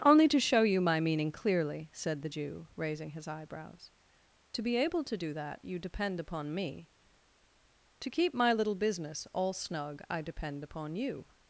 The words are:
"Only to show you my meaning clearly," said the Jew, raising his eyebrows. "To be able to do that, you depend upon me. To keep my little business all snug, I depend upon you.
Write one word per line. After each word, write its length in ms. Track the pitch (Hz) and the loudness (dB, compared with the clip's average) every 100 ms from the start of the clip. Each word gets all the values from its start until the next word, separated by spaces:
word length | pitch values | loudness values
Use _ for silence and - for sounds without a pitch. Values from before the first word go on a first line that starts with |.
"Only 240 | 294 302 320 | 10 10 8
to 100 | 285 | 6
show 240 | - 233 | 6 6
you 180 | 220 190 | 6 4
my 180 | 180 160 | 4 4
meaning 320 | 160 156 151 | 2 2 0
clearly," 600 | - 220 180 151 151 156 | 0 2 2 0 -4 -10
said 300 | - 170 151 | -6 -4 -4
the 60 | 151 | -6
Jew, 420 | 151 143 165 165 - | -6 -8 -8 -12 -6
raising 320 | 160 151 156 | -6 -4 -8
his 180 | 151 156 | -10 -10
eyebrows. 640 | 156 151 151 156 - - _ _ _ _ _ _ | -10 -10 -12 -12 -18 -20 _ _ _ _ _ _
"To 100 | - | -6
be 140 | 226 240 | 0 0
able 260 | 311 339 | 2 0
to 140 | 277 196 | -4 -6
do 160 | 165 | -4
that, 260 | 147 147 - | -6 -8 -10
you 160 | - 180 | -8 -8
depend 440 | 180 - 202 180 | -6 -4 -4 -4
upon 340 | 160 160 147 | -6 -6 -4
me. 320 | 170 170 165 165 _ _ _ _ _ _ _ _ _ _ _ | -4 -6 -8 -16 _ _ _ _ _ _ _ _ _ _ _
To 100 | 254 | -6
keep 240 | - 349 | 0 0
my 180 | 247 240 | 4 4
little 240 | 226 214 190 | 4 0 0
business 500 | 214 175 151 156 - | -2 -2 -6 -10 -6
all 220 | 175 185 | -2 -2
snug, 480 | 190 - 165 147 147 - | -2 -6 -6 -6 -10 -6
I 100 | 170 | -6
depend 420 | 156 - 151 143 | -6 -6 -6 -8
upon 340 | 147 160 151 170 | -10 -10 -6 -4
you. 280 | 262 151 - _ | -4 -6 -12 _